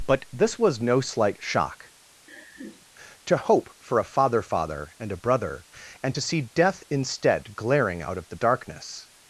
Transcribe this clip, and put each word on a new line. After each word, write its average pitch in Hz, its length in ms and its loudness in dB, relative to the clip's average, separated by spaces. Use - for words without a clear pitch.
But 135 260 2
this 202 240 0
was 160 240 2
no 120 180 4
slight 110 440 0
shock. - 480 -4
To 160 140 2
hope - 400 2
for 120 200 0
a 101 120 0
father 123 320 2
father 78 560 -4
and 107 120 -10
a 92 60 -4
brother 107 480 -2
and 131 120 -2
to 143 80 -6
see 139 360 -4
death 185 340 2
instead 127 640 0
glaring 110 480 0
out 92 160 -6
of 85 120 -12
the 87 60 -12
darkness! 117 720 -2